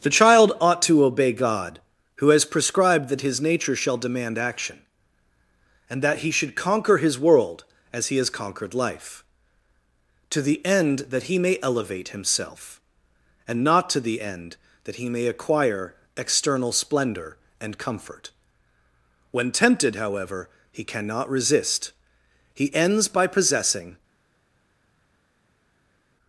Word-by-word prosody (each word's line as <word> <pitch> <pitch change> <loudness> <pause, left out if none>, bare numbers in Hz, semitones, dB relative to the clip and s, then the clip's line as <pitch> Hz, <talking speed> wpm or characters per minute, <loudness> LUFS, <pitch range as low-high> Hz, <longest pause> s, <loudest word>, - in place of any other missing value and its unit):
The 145 - 0
child 220 +7 +8
ought 175 +1 +3
to 160 -5 +6
obey 130 -1 +2
God, 110 -7 -3 0.4
who 140 - +2
has 150 0 +7
prescribed 160 0 +2
that 140 -1 -3
his 135 -2 -2
nature 155 -3 0
shall 125 - -1
demand 120 -2 -5
action; 120 0 -5 1.1
and 135 +2 -6
that 145 +1 +1
he 160 +1 -3
should 155 -3 -1
conquer 205 +1 +2
his 155 -5 0
world 145 - +3 0.3
as - - -2
he 135 - -2
has 125 -2 0
conquered 100 -4 -10
life, - - -6 1.1
to 150 - -1
the 145 +4 -2
end 175 -8 +2
that 130 -1 -4
he 185 +2 -2
may 180 +1 0
elevate 110 -8 -4
himself 100 -2 -3 0.7
and 120 +2 -3
not 175 +5 +3
to 150 - +1
the 115 -4 -5
end 85 -5 -12 0.3
that - - -11
he 120 +1 -8
may 120 0 -3
acquire 115 - -2 0.2
external 130 -5 0
splendor 135 -9 -2 0.2
and - - -11
comfort. - - -10 1.0
When 125 0 -2
tempted, 235 - +3
however, 100 -4 -7 0.2
he - - -13
cannot 110 +1 -6
resist. 130 -4 0 0.6
He 140 +1 -3
ends 200 +5 +3
by 185 -2 +1
possessing 140 - +1
135 Hz, 130 wpm, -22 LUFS, 115-160 Hz, 1.1 s, child